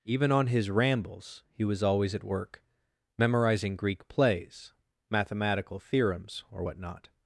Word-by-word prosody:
Even 130 Hz, +6 st, +1 dB
on 135 Hz, -1 st, +4 dB
his 120 Hz, -4 st, +1 dB
rambles 115 Hz, 0 st, 0 dB
he -, -, -4 dB
was 105 Hz, -1 st, -1 dB
always 100 Hz, 0 st, +2 dB
at 105 Hz, -, -6 dB
work 95 Hz, -2 st, -6 dB, 0.6 s
memorizing 115 Hz, -4 st, +3 dB
Greek 95 Hz, 0 st, -4 dB
plays, -, -, 0 dB, 0.3 s
mathematical 105 Hz, -2 st, -1 dB
theorems, 100 Hz, -4 st, -1 dB
or -, -, -8 dB
what 85 Hz, -, -6 dB
not. 85 Hz, -1 st, -12 dB
105 Hz, 140 wpm, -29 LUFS, 95-115 Hz, 0.6 s, on